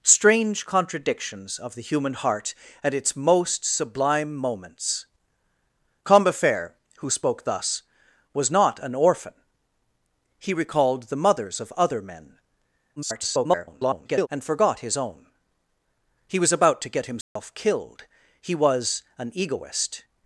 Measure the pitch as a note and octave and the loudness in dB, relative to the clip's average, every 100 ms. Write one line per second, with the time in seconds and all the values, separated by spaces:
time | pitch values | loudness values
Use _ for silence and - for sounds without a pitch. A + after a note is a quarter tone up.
0 | - - G#3+ A3+ A3 G3+ - F#3+ F3 D#3 | 6 6 6 4 0 -4 -2 -2 0 -4
1 | C#3+ A#2+ - G2+ F#2+ - A#2+ A#2+ A2+ D3+ | -4 -4 -6 -12 -12 -10 -10 -10 -4 -2
2 | C#3 B2+ C3 G#2 - - - - C#3+ C3+ | -2 -2 -2 -2 -6 -12 -20 -4 -2 0
3 | - C#3 D3 F3+ F3 - - - C3+ A#2 | -4 0 4 4 2 -4 -2 -4 -4 -2
4 | C#3 D3+ D3+ D3 C3 G#2+ F2 - - - | 0 0 -2 -4 -4 -4 -10 -8 -6 -6
5 | - _ _ _ _ _ _ _ _ _ | -8 _ _ _ _ _ _ _ _ _
6 | - G3+ F#3 - D#3 G2+ E2+ _ _ _ | 6 8 8 2 0 0 -6 _ _ _
7 | C#3 - C3+ A#2 - G2 - - _ _ | -6 -2 -2 -2 -4 -4 -4 -6 _ _
8 | _ _ _ C#3+ B2+ F3+ F3+ - C3+ B2+ | _ _ _ -2 0 4 2 0 -10 4
9 | E3+ E3 - _ _ _ _ _ _ _ | 4 4 -6 _ _ _ _ _ _ _
10 | _ _ _ _ - E3+ D#3 D3+ C3 C3 | _ _ _ _ -4 -2 0 2 2 2
11 | A2+ C#3 F#3+ G3+ G2 - A2 - F3 A#2 | -4 0 2 2 -4 -8 -8 0 0 0
12 | G2 E2+ D2+ _ _ _ _ _ _ - | -8 -16 -20 _ _ _ _ _ _ -12
13 | D3 A2+ - C#3 C3+ F3 E3+ - B2+ - | -10 -8 -2 0 2 2 -2 -4 -2 -2
14 | - D3 D#3 C#3+ - D#3 G#3 B2 A#2+ C#3 | -2 0 0 -4 -4 2 2 0 -4 -4
15 | A#2+ E2 _ _ _ _ _ _ _ _ | -4 -8 _ _ _ _ _ _ _ _
16 | _ _ _ F#3+ F3 E3+ E3+ C#3 B2+ C#3 | _ _ _ 0 0 4 4 2 -4 -6
17 | B2+ A#2 - G#2 - - A3 D3+ A#1+ - | -6 -10 -10 -14 -14 -2 0 0 -4 -18
18 | - _ _ _ - E3+ D3 C3 A#2 - | -20 _ _ _ -6 2 4 4 -2 -6
19 | _ - A#2+ A2+ F#3 A#2 C#2+ - - - | _ -10 -8 -6 -4 -4 -6 -6 -6 -8
20 | _ _ | _ _